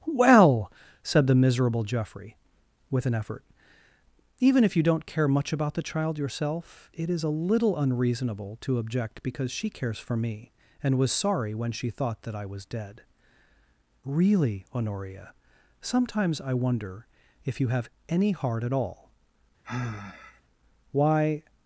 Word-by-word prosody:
"Well," 220 - +8 0.3
said 145 -3 +4
the 135 - +6
miserable 125 -2 +4
Geoffrey, 105 -2 -6 0.5
with 130 -1 -1
an 125 - +1
effort, 110 -2 -6 0.9
"even 260 -1 +6
if 200 -2 +2
you 165 - +5
don't 160 0 +2
care 155 -2 0
much 140 +2 +1
about 150 -1 -2
the 170 - -3
child 160 0 -3
yourself, 150 +4 -5
it 165 0 -5
is 175 -2 -2
a 155 - 0
little 190 +6 +1
unreasonable 120 -6 -2
to 130 -2 -1
object 115 0 -5
because 130 0 -5
she 215 +10 -3
cares 120 - -6
for 120 - -4
me 115 +1 -6 0.3
and 135 -3 +1
was 130 -1 +2
sorry 180 - 0
when 120 +2 -4
she 120 +1 -5
thought 115 -1 -5
that 115 - -8
I 105 -1 -8
was 100 0 -11
dead. 105 -1 -10 1.0
Really, 140 - +2
Honoria, 100 -5 -7 0.5
sometimes 215 - 0
I 130 -1 -3
wonder 115 -4 -3 0.4
if 135 - -5
you 135 - +1
have 120 -1 -3 0.2
any 190 +5 +2
heart 130 - -3
at 120 +2 -2
all. 125 -9 -4 1.8
Why 155 +1 +2
130 Hz, 145 wpm, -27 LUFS, 115-160 Hz, 1.8 s, Well